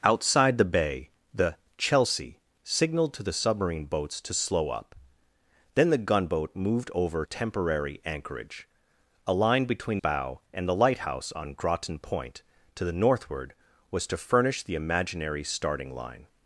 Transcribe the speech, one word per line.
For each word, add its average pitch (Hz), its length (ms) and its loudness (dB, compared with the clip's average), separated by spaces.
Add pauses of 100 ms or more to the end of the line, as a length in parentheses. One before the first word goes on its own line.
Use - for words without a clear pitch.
Outside 127 540 4
the 113 80 6
bay 78 460 -2 (200)
the 87 260 0 (200)
"Chelsea" - 640 0 (240)
signaled 165 500 0
to - 100 -12
the 98 100 -2
submarine 92 520 0
boats 73 360 -4
to - 120 -10
slow 80 380 0
up. 57 240 -8 (800)
Then 165 160 6
the 139 80 4
gunboat 90 560 2
moved 110 400 0
over 82 280 0
temporary 78 800 -2
anchorage. 69 640 -8 (600)
A 95 80 2
line 120 320 4
between 113 320 -2
bow 69 440 -2 (120)
and 92 160 -2
the 90 60 2
lighthouse 98 600 0
on 73 200 -10
Groton 85 460 -2
Point, - 420 -6 (320)
to - 100 -6
the 87 80 0
northward, 85 600 0 (380)
was 92 160 -4
to 90 100 -4
furnish 123 460 2
the 92 100 -4
imaginary 78 680 -2
starting 69 500 -4
line. 62 320 -12 (200)